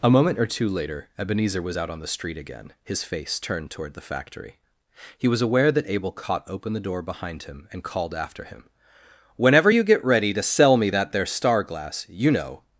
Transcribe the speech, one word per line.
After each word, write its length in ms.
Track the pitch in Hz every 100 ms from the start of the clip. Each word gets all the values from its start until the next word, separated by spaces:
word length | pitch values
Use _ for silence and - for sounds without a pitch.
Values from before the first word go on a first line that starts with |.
A 60 | 120
moment 300 | 127 165 156
or 80 | 113
two 200 | - 110
later 420 | 92 76 73 - -
Ebenezer 420 | 98 107 107 95
was 160 | 87 87
out 140 | 82
on 100 | 80
the 80 | 78
street 300 | - 95 78
again, 340 | 71 62 52 _
his 200 | - 98
face 340 | - 87 - -
turned 320 | - 87 78
toward 260 | - 76 -
the 60 |
factory. 540 | - 69 - - - _ _ _ _ _ - _
He 100 | 127
was 140 | 117
aware 300 | 117 127 147
that 160 | 147 98
Abel 240 | 101 92
caught 320 | - - 85 -
open 240 | 92 107
the 80 | 107
door 220 | 98 90
behind 420 | 85 90 90 78
him 240 | - 73 80
and 140 | 92
called 300 | - 95 85
after 320 | 80 78 - -
him, 240 | - _ _ _ _ _ _ _ -
"Whenever 340 | 123 147 180
you 160 | 233
get 220 | 220 214
ready 300 | 127 117 104
to 80 | 101
sell 340 | - - 143 127
me 140 | 104
that 240 | 98 98
there 120 | 101 90
star 380 | - 127 113
glass, 420 | 90 80 73 - -
you 200 | 90 139
know..." 340 | 113 67 67 _